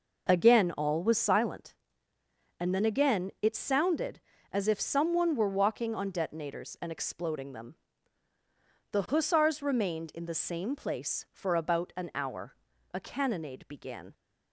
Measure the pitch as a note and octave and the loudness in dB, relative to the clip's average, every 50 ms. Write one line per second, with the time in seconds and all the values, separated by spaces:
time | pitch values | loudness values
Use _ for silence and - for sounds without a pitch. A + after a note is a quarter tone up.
0 | _ _ _ _ _ - F#3 F3 F3+ A3+ A#3+ A3+ F#3 F3 - - D3+ D3+ D3 E3 | _ _ _ _ _ 2 2 8 8 8 8 8 6 2 0 0 0 0 0 2
1 | F3+ G#3+ A#3 - - - F#3 G#3 A#3 F#3+ A2 - _ - _ _ _ _ _ _ | 2 2 0 2 2 2 2 2 2 0 -4 -8 _ -20 _ _ _ _ _ _
2 | _ _ _ _ _ _ _ _ _ _ _ _ F3 F3+ F#3 F#3+ G#3 A3+ G3+ C4 | _ _ _ _ _ _ _ _ _ _ _ _ -2 0 2 2 2 2 2 4
3 | C#4+ D4 A3+ F#3 F3+ F#3+ - _ - A3 - - - - C4+ C4+ E4 F#4+ F4 - | 4 4 4 2 -2 -4 -6 _ 0 0 0 0 -4 0 0 2 2 2 0 0
4 | D#3+ G#2 - - _ _ _ _ _ _ - G3+ F#3+ G#3+ G#3+ - - - - C#4 | -2 -6 -6 -12 _ _ _ _ _ _ -4 0 2 0 0 0 -2 -2 0 0
5 | D#4 E4+ E4+ F4 F4 E4+ D4+ A#3 G#3+ G3 G3 G3 G3 G#3+ - - A#3+ A3+ A3 E3 | 2 2 2 2 2 2 2 2 0 0 2 2 2 2 2 -2 -4 -4 -2 -2
6 | G3+ G3 F3 F3 D#3+ - - D#3+ D3+ C#3+ C3 B2 B2+ - - _ - E3 E3 - | -4 -2 -2 -2 -4 -2 -4 -8 -8 -8 -8 -8 -12 -12 -10 _ -6 -8 -6 -6
7 | - - - - F3 E3 D#3 C#3 C3+ C#3 C3 A#2 A#2 A#2 E3 _ _ _ _ _ | -8 -10 -6 -6 -4 -4 -4 -4 -6 -8 -10 -10 -12 -12 -16 _ _ _ _ _
8 | _ _ _ _ _ _ _ _ _ _ _ _ _ _ _ _ _ _ - G3+ | _ _ _ _ _ _ _ _ _ _ _ _ _ _ _ _ _ _ -2 -2
9 | F#3 - C4 D#4+ D4+ - F4+ D#4 D4+ D#4 D4+ - C#4 C#4+ C4 A#3+ G#3 F3+ E3 D#3+ | 0 2 0 0 2 2 2 4 4 4 2 0 -2 0 0 2 0 0 -2 -4
10 | E3 D#3+ - E3+ F3 E3 E3 - - - F3 E3 F3+ A#3 C#4+ - - G3 D3 B2+ | -6 -6 -8 -8 -6 -6 -6 -6 -4 -4 -4 -4 -2 -4 -4 -4 -4 -4 -4 -4
11 | C#3+ - - - - _ _ - - F#3+ F3 E3+ D#3 E3+ E3+ E3+ F3 - - F#3 | -4 -6 -8 -8 -10 _ _ -6 -2 0 0 0 2 0 0 0 0 -4 -6 -8
12 | F3+ E3 - - C#3 C3 A2 F#2 G2+ B2+ - _ _ _ _ _ _ _ - F#3+ | -8 -6 -4 -4 -4 -4 -6 -8 -10 -10 -14 _ _ _ _ _ _ _ -10 -10
13 | - - - C4+ C#4 C4 G#3 E3+ D#3+ C#3+ C3 C3+ - _ D3+ C3 - C3 B2 F#2 | -10 -8 -4 -2 -2 -2 -2 -2 -4 -8 -10 -12 -12 _ -16 -10 -10 -10 -10 -10
14 | E2+ F#2+ - _ _ _ _ _ _ _ | -12 -16 -18 _ _ _ _ _ _ _